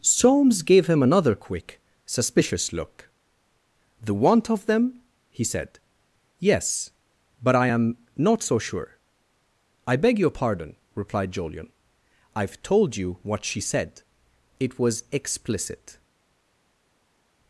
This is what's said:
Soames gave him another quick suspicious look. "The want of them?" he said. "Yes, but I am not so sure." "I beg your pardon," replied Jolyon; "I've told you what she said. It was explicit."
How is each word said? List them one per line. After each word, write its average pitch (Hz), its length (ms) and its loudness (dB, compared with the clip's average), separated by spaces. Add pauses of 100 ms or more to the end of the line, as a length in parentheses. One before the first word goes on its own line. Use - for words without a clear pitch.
Soames 254 600 4
gave 180 240 6
him 160 160 4
another 143 320 4
quick - 440 -12 (280)
suspicious - 680 -2
look. - 380 -12 (920)
"The 107 120 -2
want 185 340 4
of 226 160 -2
them?" 240 360 0 (280)
he - 140 -6
said. - 340 -6 (640)
"Yes, - 500 -6 (540)
but 127 120 2
I 127 120 2
am 117 320 0 (180)
not 214 260 0
so 117 180 -2
sure." - 380 -10 (880)
"I 123 120 0
beg 220 200 2
your 170 140 2
pardon," 87 460 -6 (180)
replied 98 380 -4
Jolyon; 80 400 -8 (640)
"I've 101 260 -6
told 190 340 0
you 90 280 -6
what 104 200 -4
she - 160 -6
said. - 440 -6 (560)
It 127 180 -4
was 120 340 -2
explicit." - 840 -8 (1500)